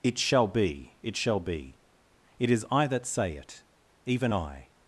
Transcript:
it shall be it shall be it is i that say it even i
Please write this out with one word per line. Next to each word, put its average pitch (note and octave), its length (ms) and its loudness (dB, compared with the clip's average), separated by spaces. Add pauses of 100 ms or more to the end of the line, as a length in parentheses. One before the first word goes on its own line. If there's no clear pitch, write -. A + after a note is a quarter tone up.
it B2 140 2
shall B2 300 4
be F#2 560 -2
it A2+ 120 -6
shall G#2+ 240 0
be D#2+ 380 -6 (640)
it A#2+ 100 2
is A#2 220 2
i C#3+ 160 2
that B2+ 180 -2
say F2+ 320 -2
it - 260 -18 (420)
even B2 280 2
i D2 380 -2 (180)